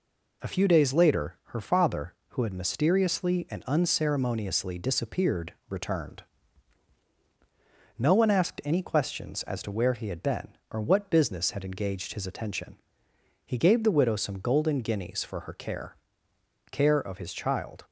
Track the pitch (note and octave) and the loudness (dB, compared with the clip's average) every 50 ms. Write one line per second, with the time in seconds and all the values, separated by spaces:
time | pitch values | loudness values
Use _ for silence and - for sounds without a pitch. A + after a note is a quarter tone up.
0 | _ _ _ _ _ _ _ _ - - - F3+ G3 F#3 F3 D#3+ D3 B2+ C3 D#3+ | _ _ _ _ _ _ _ _ -10 -4 0 0 4 6 6 6 6 4 4 6
1 | F3 E3 G2 E2+ D2 D#2 - _ _ _ - A#2 - - F3 F#3 F3+ C#3 F#2+ D2+ | 6 6 6 2 -2 -4 -8 _ _ _ -6 -6 -2 0 2 4 4 2 2 -2
2 | D2 F2 _ _ _ _ - - A#2+ G#2 F#2+ F#2 F#2 - - - D3+ D#3+ F#3 G3 | -6 -6 _ _ _ _ -2 -2 -2 -2 -2 -4 -4 -6 -2 0 2 2 4 2
3 | F#3+ F3+ - - - F3+ F#3 F3+ - _ G#2+ F#2 - - C#3 E3 F3+ E3 - - | 2 0 -2 -2 -2 0 0 0 -2 _ -8 -8 -4 0 2 2 2 2 0 0
4 | D#3 D3+ D3 C#3 B2+ B2 A#2 A2+ G#2 F#2+ - - - F#2 F2+ F2+ F#2 C3+ - - | 0 0 0 0 0 0 0 -2 -2 -2 -4 -4 -4 -4 -6 -2 -2 -2 -2 -2
5 | - - - - F#3+ D#3 G#2 E2+ E2 D#2+ - _ _ _ G2 F2+ - - F#2+ F2 | -4 -4 -2 0 2 2 2 0 -2 -6 -10 _ _ _ -6 -6 -2 -2 -2 -2
6 | D2+ D2+ - - - _ _ _ _ _ _ _ _ _ _ _ _ _ _ _ | -4 -8 -12 -18 -20 _ _ _ _ _ _ _ _ _ _ _ _ _ _ _
7 | _ _ _ _ _ _ _ _ _ _ _ _ _ _ _ _ _ _ _ - | _ _ _ _ _ _ _ _ _ _ _ _ _ _ _ _ _ _ _ 0
8 | A2+ D3 F#3 A3 A3+ G#3+ G3+ F#3+ F3 - - - - D3 D#3 F#3 F3+ - - D3+ | 2 4 4 6 4 4 4 2 2 0 -4 -8 -2 -2 -2 -2 -2 2 0 0
9 | - - - - F2+ E2 - - - - F#2+ F#2+ - G#2 G2 A2 A#2+ B2+ B2 - | 0 0 -8 -10 -10 -8 -8 -8 -6 -6 -6 -6 -4 -6 -2 0 0 0 0 -2
10 | A2+ G#2 F2+ E2+ - C#3 B2 E2+ - - _ _ _ _ - A2 G#2+ A#2 F3+ G3+ | -4 -6 -6 -4 -2 -2 -2 -2 -6 -10 _ _ _ _ -6 -4 2 2 2 0
11 | G3+ _ - E3 D3 - F#2+ F2 - - - F#2+ F#2 F#2+ F#2 F#2+ G#2 G2+ G2 F#2 | 2 _ 4 4 4 2 -2 -4 -4 -4 -4 -6 -6 -6 -6 -4 -4 -4 -4 -4
12 | - - - G2+ F#2+ F#2 - - A2+ G#2+ G2 - - - - _ _ _ _ _ | -8 -8 -8 -6 -6 -8 -8 -6 -8 -6 -6 -8 -10 -10 -16 _ _ _ _ _
13 | _ _ _ _ _ _ _ _ _ _ B2+ A#2 C#3 F3 A3+ A#3+ G#3+ A3 F3 D3 | _ _ _ _ _ _ _ _ _ _ -2 2 4 4 4 6 4 4 4 4
14 | C3 A2+ A2 G#2 - - G2 F#2+ F#2+ A#2+ B2+ D3+ D3+ D#3 D3 C3+ A2 A#2 A2 G2+ | 4 4 2 0 -2 -6 -6 -4 0 2 2 2 2 2 -2 0 0 -2 -2 -2
15 | F2+ - - - - - - F2 - - E2+ - - - F#2+ - - - - _ | -4 -6 -8 -10 -8 -6 -8 -8 -8 -8 -12 -10 -8 -6 -6 -6 -8 -10 -14 _
16 | _ _ _ _ _ _ _ _ _ _ _ _ _ _ - - C#3+ D3+ D3+ D3 | _ _ _ _ _ _ _ _ _ _ _ _ _ _ 0 2 4 4 4 2
17 | - G2 F#2 - F#2 E2 - - - C3 C#3 G#2 - - - - - _ | 0 -4 -6 -8 -8 -10 -8 -4 -2 0 0 0 -4 -6 -12 -18 -20 _